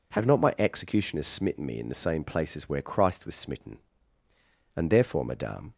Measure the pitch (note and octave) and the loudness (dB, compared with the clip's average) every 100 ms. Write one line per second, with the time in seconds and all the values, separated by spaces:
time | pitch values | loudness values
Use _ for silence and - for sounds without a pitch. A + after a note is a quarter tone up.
0 | _ G#2 A#2 C#3 C#3+ - G#2+ - - G#2+ | _ 0 4 6 4 4 0 0 0 0
1 | - D#2 D2 - F#2+ - C#2+ A1+ A#1 C2 | 0 0 2 2 0 -2 -6 -6 -4 0
2 | F2 D#2+ C#2+ E2+ D#2 D2+ - C#2+ - - | 0 0 -2 -2 -2 -6 -4 -4 -2 2
3 | F#2+ - - - - C2+ - G#1+ _ _ | 2 2 -8 -8 -6 -10 -12 -18 _ _
4 | _ _ _ _ _ _ _ - E2 A2 | _ _ _ _ _ _ _ -4 4 4
5 | B2 D2 A#1+ B1 A1 G1+ - | 4 -2 -4 -6 -8 -8 -12